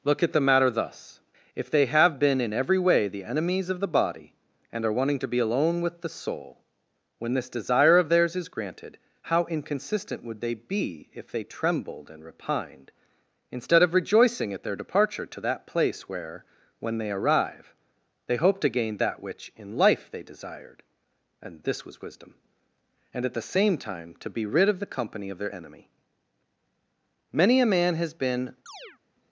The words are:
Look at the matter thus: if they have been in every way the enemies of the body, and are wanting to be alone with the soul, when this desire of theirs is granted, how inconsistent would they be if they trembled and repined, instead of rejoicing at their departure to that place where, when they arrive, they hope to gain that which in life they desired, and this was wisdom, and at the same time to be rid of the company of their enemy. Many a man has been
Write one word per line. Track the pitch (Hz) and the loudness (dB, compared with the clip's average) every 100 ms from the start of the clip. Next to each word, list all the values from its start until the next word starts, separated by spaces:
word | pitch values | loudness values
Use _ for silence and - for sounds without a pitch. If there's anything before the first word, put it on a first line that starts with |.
Look | 143 143 | 2 2
at | 165 | 2
the | 156 | 2
matter | 135 135 131 | 4 6 4
thus: | 113 90 - - - _ _ _ | 2 -4 -8 -20 -20 _ _ _
if | - 127 | -8 0
they | 151 | 2
have | 127 151 170 139 | 4 4 4 4
been | 143 131 | 2 2
in | 117 | 0
every | 107 135 190 | -2 0 2
way | 180 139 104 | 4 4 2
the | 98 | -4
enemies | 95 139 170 185 180 | -4 -2 0 -2 -2
of | 180 | -4
the | 185 | 0
body, | 147 95 80 - _ _ _ _ | 2 2 -4 -16 _ _ _ _
and | 117 | -4
are | 110 | -2
wanting | 110 139 139 | 0 0 0
to | 127 | 0
be | 123 | 0
alone | 110 123 160 170 | 2 2 2 0
with | 170 170 | -2 -4
the | 160 | -10
soul, | - - 80 67 - _ _ _ _ _ _ | -6 -6 -6 -10 -20 _ _ _ _ _ _
when | 117 | -2
this | 127 - | -2 -2
desire | 120 104 123 151 175 | -8 0 4 8 6
of | 156 | 6
theirs | 170 170 | 2 2
is | 180 165 | -2 -6
granted, | - 101 - 82 - _ _ | -6 -8 -8 -16 -18 _ _
how | - 170 | -2 -2
inconsistent | 170 160 - 143 - 208 - 110 | 0 -4 -4 -6 -4 -6 -4 -8
would | 113 110 | -8 -4
they | 117 | -4
be | 113 _ 208 127 78 - | -4 _ -4 -2 -6 -14
if | 120 - | -16 -8
they | 113 | -8
trembled | 104 - 165 165 92 73 76 | -8 -4 -2 0 -4 -12 -14
and | 78 | -16
repined, | 80 - - 139 80 67 67 _ _ _ _ _ _ | -16 -12 -4 -4 -4 -14 -20 _ _ _ _ _ _
instead | 127 - 165 | -10 4 4
of | 170 | 6
rejoicing | 175 143 214 240 - 107 | 2 4 6 6 2 -4
at | 98 | -4
their | 110 | -4
departure | 98 - 202 208 - 85 | -6 -2 0 2 -2 -8
to | - | -6
that | 110 123 - | -4 -4 -4
place | 170 143 - - | 0 0 -2 -8
where, | 92 82 90 _ _ _ _ | -8 -8 -12 _ _ _ _
when | 117 113 | -4 -2
they | 107 | -2
arrive, | 98 123 151 78 78 - _ _ _ _ _ | -2 2 2 0 -8 -20 _ _ _ _ _
they | - 123 | -4 2
hope | 175 196 | 2 4
to | 143 | 0
gain | 117 113 104 | 0 -2 0
that | 113 - | -2 -2
which | 98 - - | -10 -10 -14
in | - 101 117 | -14 -8 2
life | 196 160 - | 4 4 -4
they | 92 | -12
desired, | 80 - 92 78 64 65 _ _ _ _ _ _ | -12 -12 -12 -12 -16 -20 _ _ _ _ _ _
and | - 80 | -14 -6
this | 131 - | -4 -4
was | - - | -8 -12
wisdom, | 90 - - _ _ _ _ _ _ _ _ | -14 -14 -20 _ _ _ _ _ _ _ _
and | 127 | -4
at | 123 | -2
the | 117 | -4
same | - 185 214 170 | -2 2 2 2
time | 110 87 85 - | -4 -10 -12 -12
to | 110 | -8
be | 110 104 | -4 0
rid | 135 196 | 2 2
of | 185 | 0
the | 202 | -6
company | - 117 107 98 | -6 -6 -6 -8
of | 92 | -6
their | 101 | -6
enemy. | 92 80 76 - _ _ _ _ _ _ _ _ _ _ _ _ _ _ | -8 -14 -20 -20 _ _ _ _ _ _ _ _ _ _ _ _ _ _
Many | 131 196 262 | 2 4 6
a | |
man | 240 185 175 | 4 4 2
has | 165 165 | 0 -4
been | - 131 123 127 - - 807 480 277 _ _ _ | -2 -2 -2 -4 -10 -20 -18 -20 _ _ _ _